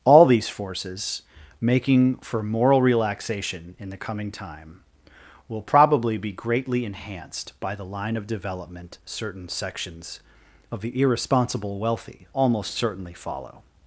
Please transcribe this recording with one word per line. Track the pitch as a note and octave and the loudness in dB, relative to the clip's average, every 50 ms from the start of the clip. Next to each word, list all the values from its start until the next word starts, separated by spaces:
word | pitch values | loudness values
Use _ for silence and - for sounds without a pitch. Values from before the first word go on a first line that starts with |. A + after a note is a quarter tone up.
| _ | _
All | B2+ C#3+ D#3 E3+ | 10 10 10 10
these | C#3 B2 A2 - - | 10 6 4 2 -4
forces, | - - G2+ F#2 F#2 - - F#2 F#2 G2+ - - - - _ _ _ - - - - _ | -8 -8 -8 -8 -8 -10 -10 -10 -10 -8 -8 -8 -8 -10 _ _ _ -20 -20 -20 -8 _
making | A2+ A#2+ B2 C3 - C3+ C3+ B2+ B2+ C3 B2+ - - | 2 2 2 2 4 6 6 6 6 4 2 -2 -6
for | - - A2+ | -4 -4 -4
moral | G#2 G#2 A2 A2+ A#2+ C3 C#3 C3 | -2 -2 0 2 4 6 6 6
relaxation | B2+ B2+ A#2+ A2+ A2 G#2 G2+ - - - A2 G2+ F#2+ - - E2+ E2 F2 F2+ | 6 4 4 4 2 0 -2 -6 -6 -6 -6 -6 -6 -8 -10 -10 -14 -16 -14
in | - G2+ F#2+ | -12 -12 -12
the | G2 | -10
coming | - - - G#2+ G#2 G#2+ G#2 | -10 -8 -8 -6 -6 -8 -8
time, | G2+ - G#2 F2 D2+ D#2 D#2 D#2 E2+ - _ _ _ _ _ - - - - - - - _ | -8 -10 -12 -12 -12 -14 -16 -20 -20 -20 _ _ _ _ _ -20 -20 -20 -20 -20 -20 -20 _
will | - A2+ A2 | -10 -10 -10
probably | G#2 - - C#3+ D3+ D3 D3+ B2 A2+ A#2 A2 | -4 4 6 6 8 8 6 2 2 0 -2
be | G#2+ F#2+ G#2+ | -2 -4 -6
greatly | F2+ - - A2+ A#2 C3 C3 C3 B2 B2 A#2+ | -8 -6 -2 -2 -2 -2 0 -2 -2 -2 -2
enhanced | G#2 G2 F#2 - G#2 G2 F2 D#2 - - - - - - _ | -4 -8 -10 -12 -12 -12 -12 -12 -12 -12 -12 -12 -14 -12 _
by | - F#2+ G#2 | -6 -6 -6
the | G2 G2 | -6 -10
line | F#2 G2+ G2+ G2+ A2 A2+ | -10 -8 -6 -4 -4 -4
of | A2+ G2+ | -4 -4
development | G#2 A2+ G2+ F2 G2 F#2 F#2 F2 D#2+ F2+ F2 F2 F2 - - _ | -6 -8 -6 -6 -8 -8 -8 -10 -12 -14 -16 -16 -16 -18 -20 _
certain | - - - A2+ G#2+ F#2 F#2+ F2+ | -14 -10 -8 -8 -8 -10 -10 -12
sections | F2 - - G#2 F#2 - - - F2+ E2 E2 E2+ - - - _ _ _ _ _ _ _ _ _ _ | -10 -8 -8 -8 -8 -8 -10 -10 -10 -12 -14 -16 -16 -16 -18 _ _ _ _ _ _ _ _ _ _
of | - G2+ | -10 -8
the | G2+ A#2+ - B2+ | -8 -6 0 2
irresponsible | C#3 C3+ A#2+ A2 - - C#3 B2+ B2 - - A#2 G#2+ G2+ G2+ | 2 2 2 0 0 2 2 2 2 0 -4 -6 -6 -6 -6
wealthy | G2 G#2+ A2+ A#2 G#2+ - - - - F2+ _ - | -4 -2 -2 -2 -2 -6 -16 -20 -20 -20 _ -2
almost | C3+ C3+ B2 A#2 G#2+ F#2+ - - | 0 2 2 2 0 -2 -6 -6
certainly | - B2 A2 F#2+ F#2+ F#2 F2 F2 | -4 -4 -4 -4 -6 -12 -12 -14
follow. | - - - C#2 C#2 C2 - - - _ _ _ _ _ | -12 -10 -8 -8 -8 -10 -14 -18 -20 _ _ _ _ _